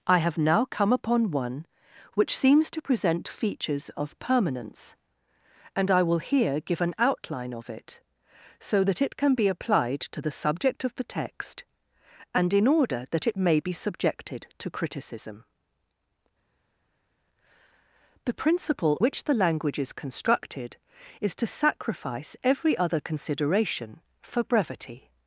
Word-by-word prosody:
I 185 0 +7
have 170 -1 0
now 160 +9 +4
come 205 -4 +1
upon 235 -4 +2
one 140 +2 -3 0.5
which 420 - +4
seems 290 +4 +6
to 315 - -5
present 190 - +1
features 150 -9 -3
of 145 +1 -7
permanence, 195 - -1 0.8
and 195 0 +1
I 180 -1 +6
will 170 -1 +2
here 170 - +1
give 175 +2 -3
an 175 0 0
outline 155 - 0
of 115 -1 -10
it, - - -9 0.6
so 195 -2 +2
that 195 +6 +1
it 275 - 0
can 280 -2 +4
be 215 -5 +3
applied 165 - +1
to - - -5
the 155 - -2
subject 165 - 0
of 245 -1 -2
the 255 - -4
text, - - -5 0.7
and 180 +1 +2
in 200 +3 +5
order 260 - +2
that 165 +5 -1
it 225 - +2
may 175 -5 +3
be 180 +4 -4
subjected 165 - -3
to - - -5
criticism. - - -6 2.8
The 245 - -1
principle 300 - +1
which 245 +7 +1
the 290 - +3
language 160 - +1
is 135 -2 -2
constructed 135 - -1 0.4
is 205 -5 0
to 235 - -1
sacrifice 300 +7 -1
every 275 +5 +3
other 170 -3 +1
consideration 150 - -1 0.2
for 240 -1 -2
brevity. 155 - -2
180 Hz, 140 wpm, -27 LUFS, 150-240 Hz, 2.8 s, I